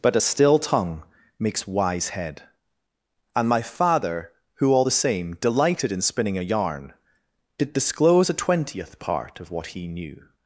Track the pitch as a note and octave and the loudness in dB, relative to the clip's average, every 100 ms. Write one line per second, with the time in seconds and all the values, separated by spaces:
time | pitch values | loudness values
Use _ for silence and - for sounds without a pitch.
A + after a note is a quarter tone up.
0 | B2 A2+ - - C#3+ D3+ - C3 F2+ D#2+ | 4 2 0 4 6 4 4 0 0 -8
1 | - _ _ _ A2 - - G2 F#2+ F2 | -14 _ _ _ -4 -4 -4 -2 0 -2
2 | - G2+ E2 C#2+ - _ _ _ _ _ | -6 -6 -8 -10 -20 _ _ _ _ _
3 | _ _ _ B2 A#2 A#2 A2+ - F3 D#3+ | _ _ _ -2 2 0 -2 -2 2 2
4 | F2+ E2+ E2+ _ _ _ C3+ C3 C3 - | 0 -6 -8 _ _ _ 2 4 4 2
5 | C#3 G2 F2 F2 A#2+ A#2+ D#3+ F3+ A#2+ F#2+ | 0 -2 -4 -2 0 2 2 0 -2 -2
6 | - - G#2+ F#2+ F#2 G#2+ F2+ D2 C#2 _ | -2 -2 -2 -2 -2 -2 -2 -6 -12 _
7 | _ _ _ _ _ - C#3+ C3+ - - | _ _ _ _ _ -6 -4 -2 -4 2
8 | D#3+ F3+ F3+ D3+ - F3 D3 F#2 E2+ - | 4 6 4 0 0 0 -2 -8 -12 -10
9 | - D#2 A#1 - F2 E2+ D#2 F#2 F2 E2+ | -4 -4 -6 -14 -8 -8 -8 -10 -8 -8
10 | D#2+ C2 - _ | -10 -14 -20 _